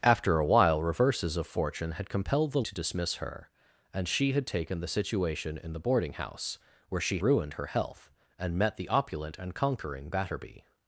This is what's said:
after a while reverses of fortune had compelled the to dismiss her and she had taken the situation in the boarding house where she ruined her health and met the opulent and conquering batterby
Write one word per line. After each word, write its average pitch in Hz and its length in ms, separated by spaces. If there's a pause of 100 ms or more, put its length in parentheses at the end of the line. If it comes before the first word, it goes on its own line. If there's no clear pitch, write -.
after 101 360
a 76 60
while 82 360
reverses 85 560
of 82 80
fortune 82 460
had - 180
compelled 139 440
the 139 80
to - 140
dismiss 87 420
her - 340 (420)
and 95 160
she 139 240
had 135 140
taken 87 340
the 82 80
situation 85 720
in 82 140
the 80 80
boarding 101 320
house - 480 (280)
where 90 120
she - 240
ruined 92 320
her 73 100
health - 460 (260)
and 90 220
met 104 180
the 92 120
opulent 78 500
and 92 160
conquering 73 560
batterby 67 540 (240)